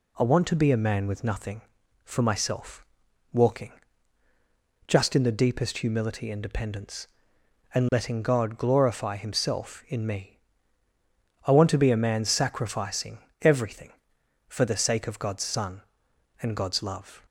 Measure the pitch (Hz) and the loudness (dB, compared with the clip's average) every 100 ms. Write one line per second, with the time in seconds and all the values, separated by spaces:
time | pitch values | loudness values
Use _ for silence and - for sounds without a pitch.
0 | _ - 120 165 175 160 151 120 110 101 | _ 0 4 4 4 4 4 4 2 2
1 | 98 98 117 98 - 107 _ _ _ _ | 0 -2 -4 -4 -8 -12 _ _ _ _
2 | - - 117 98 - 98 - - _ _ | -6 0 0 0 -4 -6 -10 -20 _ _
3 | _ _ _ 120 117 - 110 - _ _ | _ _ _ 4 4 2 -16 -18 _ _
4 | _ _ _ _ _ _ _ _ - 143 | _ _ _ _ _ _ _ _ 0 2
5 | - 143 123 110 127 - 117 - 120 110 | 4 2 0 2 0 0 -6 -4 -4 -2
6 | 110 - 113 104 107 - 110 101 101 - | -4 -6 -10 -8 -6 -6 -6 -8 -10 -14
7 | - _ _ _ _ _ _ 127 123 123 | -16 _ _ _ _ _ _ 0 2 0
8 | - 113 110 123 110 113 120 135 131 - | -2 -4 0 0 0 -2 2 4 2 0
9 | 107 101 107 - - 98 - - _ 120 | -6 -6 -6 -4 -2 -4 -8 -18 _ -4
10 | 110 101 95 _ _ _ _ _ _ _ | -4 -6 -10 _ _ _ _ _ _ _
11 | _ _ _ _ - 139 160 147 135 113 | _ _ _ _ 4 6 6 6 4 4
12 | 113 110 110 - 131 - 110 - 95 - | 0 0 -2 0 -2 -2 -6 -4 -6 -8
13 | 107 107 _ _ 160 139 107 - - _ | -10 -14 _ _ 4 4 -2 -10 -20 _
14 | _ _ _ _ _ - 117 104 - 113 | _ _ _ _ _ -2 0 0 0 0
15 | - 104 104 95 - - 98 95 _ _ | -4 -8 -8 -6 -6 -4 -6 -10 _ _
16 | _ _ _ _ 117 104 95 - 101 95 | _ _ _ _ -6 -4 -4 -4 -6 -8
17 | - - _ | -12 -20 _